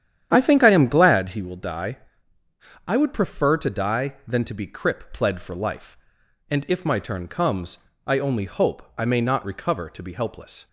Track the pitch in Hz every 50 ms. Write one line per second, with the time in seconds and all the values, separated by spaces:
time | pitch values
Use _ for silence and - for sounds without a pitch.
0 | _ _ _ _ _ _ - 247 262 - 285 269 277 220 202 170 139 120 143 151
1 | 180 175 123 95 92 92 - 113 92 90 90 90 - 90 80 82 90 104 131 _
2 | - _ _ _ _ _ _ _ _ _ _ _ _ - - - _ - 190 262
3 | 302 285 - - 196 - - - 151 143 156 151 - 139 98 101 95 101 110 120
4 | 135 139 139 - _ - 123 120 117 - - 98 101 - - - - 175 - -
5 | - - - - 123 104 95 87 - - 87 90 104 101 76 - - - - _
6 | _ _ _ _ _ _ _ _ _ _ 147 143 139 - 180 175 - 160 131 101
7 | - - 107 92 87 87 - - 175 156 107 92 85 - - - _ _ _ _
8 | _ - 135 135 143 139 131 110 98 - - - 190 - - - - _ _ -
9 | 113 120 123 120 117 120 135 127 - 98 95 - - 175 160 98 85 78 - -
10 | 90 90 85 110 120 107 - - 82 - - - - _